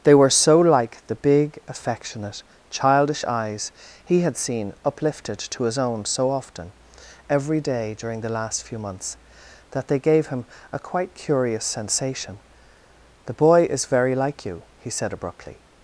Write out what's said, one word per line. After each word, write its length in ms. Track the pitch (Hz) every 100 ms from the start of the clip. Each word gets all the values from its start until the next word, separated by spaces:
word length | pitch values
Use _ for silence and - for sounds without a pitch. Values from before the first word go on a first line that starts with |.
They 120 | 160
were 140 | 143 135
so 300 | - - 160
like 460 | 175 139 117 - -
the 80 |
big, 440 | 113 143 143 147 - -
affectionate, 760 | - - 113 - 117 104 - - _ _
childish 560 | - 135 139 143 147
eyes 480 | - 120 110 107 - - - -
he 180 | - 180
had 160 | 175 127
seen 360 | - 120 101 -
uplifted 540 | 143 - 151 - - 101
to 240 | - -
his 140 | 117 120
own 280 | 127 113 104
so 240 | - 131
often 420 | 135 - - 87 - - - - - -
every 320 | 143 143 156
day 340 | 147 123 110
during 280 | 107 117 113
the 80 | 110
last 340 | 113 110 -
few 140 | - 113
months, 400 | 101 92 - - - - - - _
that 160 | 139 -
they 120 | 139
gave 280 | 156 156 147
him 180 | 127 117 - -
a 80 | -
quite 340 | - 180 185
curious 520 | - - 139 123 110 -
sensation. 760 | - 104 - 135 127 - 101 _ - - _ _ _ _ _ -
"The 80 |
boy 300 | 120 156 170 170
is 200 | 135 -
very 300 | 127 127 131
like 300 | 135 - 104
you," 180 | 85 - _
he 120 | 123
said 220 | - 110
abruptly. 500 | 95 90 - - - _ _